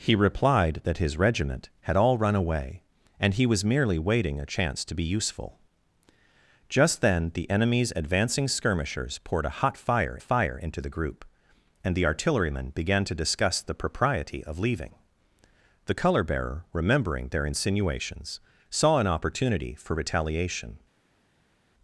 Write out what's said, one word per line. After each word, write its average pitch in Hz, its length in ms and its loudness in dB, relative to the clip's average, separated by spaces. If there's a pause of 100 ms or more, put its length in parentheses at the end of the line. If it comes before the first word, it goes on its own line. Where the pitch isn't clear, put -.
He 117 140 4
replied 98 680 2
that 82 140 -2
his 78 200 0
regiment 82 520 0 (120)
had - 140 -2
all 120 220 4
run 104 180 2
away, 82 460 -2 (380)
and 101 160 2
he 127 100 4
was 110 180 2
merely 110 360 2
waiting 85 400 0
a 71 80 -8
chance 71 380 -4
to 80 100 -8
be 82 80 -2
useful. 85 560 -4 (1080)
Just 151 320 4
then 85 340 4
the 87 160 -4
enemy's 117 440 2
advancing 98 520 0
skirmishers 73 760 -4
poured 80 220 -2
a 65 160 -6
hot 131 160 0
fire 90 420 -2
fire 82 380 -2
into 78 240 -6
the 71 80 -8
group, 76 340 -6 (600)
and 92 100 0
the 90 120 4
artillerymen 78 640 0
began 98 320 2
to 95 100 -4
discuss 85 480 -2
the - 140 -6
propriety 80 680 -4
of 78 120 -8
leaving. 98 380 -4 (920)
The 104 80 -2
color 170 300 2
bearer, 69 500 -4
remembering 85 540 0
their 73 180 0
insinuations, 78 960 -2 (280)
saw 156 300 2
an 110 80 4
opportunity 82 680 0
for - 180 -8
retaliation. 80 840 -2 (1040)